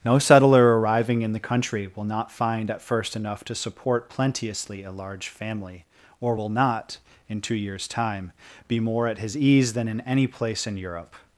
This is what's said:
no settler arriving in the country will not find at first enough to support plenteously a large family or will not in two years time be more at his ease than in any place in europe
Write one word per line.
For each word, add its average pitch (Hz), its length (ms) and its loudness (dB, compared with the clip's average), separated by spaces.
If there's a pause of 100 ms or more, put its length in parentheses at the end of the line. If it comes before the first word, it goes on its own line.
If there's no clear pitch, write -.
no 120 140 4
settler 135 600 8
arriving 113 420 0
in 110 120 -2
the 110 60 -4
country 113 560 -2
will 107 100 -8
not 107 260 -4
find 113 400 -2
at - 120 -8
first 113 320 -4
enough 107 300 -6
to - 80 -10
support 120 560 -4
plenteously 110 760 -4
a 98 80 -12
large 95 380 -12
family 95 540 -10 (360)
or 120 160 0
will 107 160 -4
not 120 500 0 (300)
in 107 120 -6
two 117 140 -4
years 98 320 -6
time 101 440 -4 (380)
be 117 100 0
more 113 280 0
at 110 120 -4
his 110 180 -6
ease 135 360 4
than 113 160 -2
in 110 180 -6
any 131 200 2
place 113 400 -6
in 101 100 -6
europe 87 360 -10 (240)